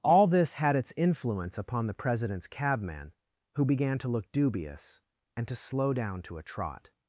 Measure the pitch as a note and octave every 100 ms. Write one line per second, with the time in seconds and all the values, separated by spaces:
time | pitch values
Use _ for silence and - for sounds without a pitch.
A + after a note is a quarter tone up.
0 | D3 F3+ G3+ F3+ D#3+ - D3 C#3 B2 -
1 | F3 E3 A#2+ G2+ F2+ - - A#2+ A2+ G2+
2 | C3+ A#2 A2+ F#2+ - - C#3+ C3 F#2+ D2
3 | D2+ _ _ _ _ - C#3 C3+ C#3 C3+
4 | B2+ A#2 - C#3+ C#3 G2 D2+ C#2+ - -
5 | _ _ _ - A#2 B2 - C3 C3+ B2+
6 | A2 F#2 - E2 - - E2+ C2+ - _